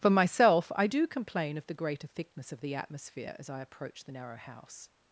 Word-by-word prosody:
For 205 - +6
myself, 190 -1 +6
I 200 +1 +3
do 285 +9 +2
complain 175 - -5
of 150 - -11
the 170 - -9
greater 155 -1 -6
thickness 160 -4 -12
of - - -15
the 145 -1 -6
atmosphere 145 +1 -10
as 145 -1 -15
I 135 -1 -9
approach 135 0 -13
the 135 - -15
narrow 125 -3 -12
house. - - -17
155 Hz, 210 wpm, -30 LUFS, 140-195 Hz, -, For